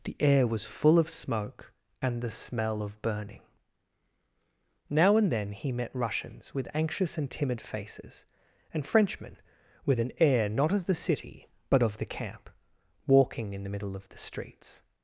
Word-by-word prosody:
The - - -7
air 140 -4 +5
was 110 -1 -2
full 155 +3 +5
of 165 -1 +4
smoke 115 -9 -5 0.3
and 120 -2 -1
the 120 - -3
smell 110 -2 -1
of 105 0 -8
burning. 105 -2 -4 1.5
Now 180 +8 +6
and 210 -6 +4
then 105 -3 -1
he 115 +7 -4
met 120 0 -4
Russians 120 -4 -4
with 135 -3 -4
anxious 160 +3 0
and 145 -4 -2
timid 130 -6 -2
faces, 110 -1 -9 0.5
and 155 -4 -2
Frenchmen 215 +2 +2 0.5
with 135 -4 +3
an 115 +2 -1
air 130 -10 +5
not 135 - +1
of 200 -3 +1
the 190 - +2
city - - -2 0.2
but 135 -3 +5
of 110 -2 0
the - - -4
camp, - - -8 0.6
walking 130 -6 +4
in 100 0 -7
the 100 - -6
middle 100 -1 -5
of 95 0 -11
the - - -21
streets. - - -7
125 Hz, 170 wpm, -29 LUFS, 105-150 Hz, 1.5 s, Now